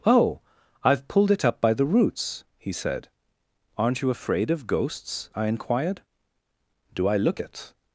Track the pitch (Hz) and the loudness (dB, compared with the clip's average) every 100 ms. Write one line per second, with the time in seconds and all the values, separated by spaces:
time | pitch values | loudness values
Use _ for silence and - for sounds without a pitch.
0 | 208 247 110 73 _ _ _ _ - 139 | 4 4 4 -2 _ _ _ _ 2 2
1 | - 196 202 202 127 - 113 113 143 214 | 2 2 2 2 2 2 0 2 2 2
2 | 170 - - - _ _ 98 90 78 67 | 2 -2 -10 -12 _ _ -10 -6 -4 -6
3 | - _ _ _ _ _ _ - 117 127 | -10 _ _ _ _ _ _ -4 -2 0
4 | 131 123 - 90 117 160 107 85 135 - | -2 -2 -2 -2 0 -4 -2 -2 -2 -6
5 | - - - - 110 113 - 120 165 196 | -12 -12 -10 -4 -4 -4 -2 -2 -2 -8
6 | _ _ _ _ _ _ _ _ _ - | _ _ _ _ _ _ _ _ _ -2
7 | 92 104 123 - - - - _ _ | 0 2 0 -2 -10 -12 -20 _ _